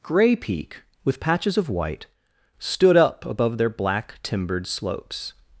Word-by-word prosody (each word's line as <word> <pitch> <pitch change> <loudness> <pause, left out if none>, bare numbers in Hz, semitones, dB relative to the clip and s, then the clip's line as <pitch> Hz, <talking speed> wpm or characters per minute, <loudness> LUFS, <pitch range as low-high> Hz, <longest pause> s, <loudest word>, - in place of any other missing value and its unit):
Gray 220 +9 +5
peak, 95 - -7 0.2
with 135 - -1
patches 175 +5 0
of 200 -9 +1
white, 85 -6 -4 0.5
stood 185 -2 +5
up 165 - +5
above 115 -1 -1
their 115 0 +2
black 105 0 -3
timbered 90 -3 -3
slopes. - - -6
115 Hz, 140 wpm, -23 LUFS, -, 0.5 s, Gray